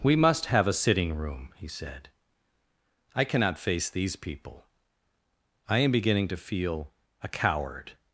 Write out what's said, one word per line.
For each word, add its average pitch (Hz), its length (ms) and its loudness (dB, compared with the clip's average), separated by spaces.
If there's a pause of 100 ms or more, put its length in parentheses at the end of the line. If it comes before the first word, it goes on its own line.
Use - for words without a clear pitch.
"We 143 120 6
must 160 320 4
have 104 200 4
a 98 60 2
sitting 90 400 2
room," 73 420 -8
he 80 120 -14
said. 69 420 -12 (1040)
"I 131 100 0
cannot 107 360 0
face 87 300 -2
these 92 260 -2
people. - 500 -12 (1000)
I 107 120 2
am 139 120 4
beginning 104 380 2
to 92 80 -6
feel 85 540 -4 (300)
a - 60 -10
coward." 73 680 -4 (220)